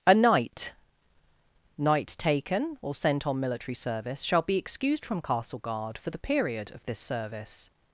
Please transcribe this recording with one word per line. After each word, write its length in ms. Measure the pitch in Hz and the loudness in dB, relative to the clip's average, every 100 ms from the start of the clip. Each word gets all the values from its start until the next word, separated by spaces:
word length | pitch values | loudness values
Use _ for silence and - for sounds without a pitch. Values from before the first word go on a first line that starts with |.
| - | 8
A 80 | |
knight 580 | 214 233 170 117 - - - _ _ _ _ _ _ _ _ _ - | 8 8 6 2 -4 -4 -8 _ _ _ _ _ _ _ _ _ -2
knight 380 | 147 151 - - | 0 2 2 0
taken 600 | 165 147 - 190 320 302 | 2 0 0 -2 -2 -6
or 140 | 143 | -4
sent 320 | 143 156 143 147 | 0 2 2 -2
on 120 | 131 | -2
military 360 | 131 120 - | -2 -4 -6
service 480 | 123 127 110 117 139 | -4 -2 -4 -6 -6
shall 180 | - 175 | 0 0
be 160 | 165 190 | 2 -2
excused 480 | - - 269 294 | -2 -2 0 -2
from 160 | - 185 | -4 -6
castle 380 | - 120 - 127 | -2 -2 -2 -6
guard 360 | 117 110 110 | -6 -6 -6
for 140 | 113 - | -8 -8
the 80 | - | -8
period 540 | - 285 170 113 104 | -2 0 0 -4 -8
of 100 | - - | -10 -4
this 120 | 113 | 2
service. 720 | - 120 110 110 107 - - _ _ | 2 2 -6 -10 -4 -4 -4 _ _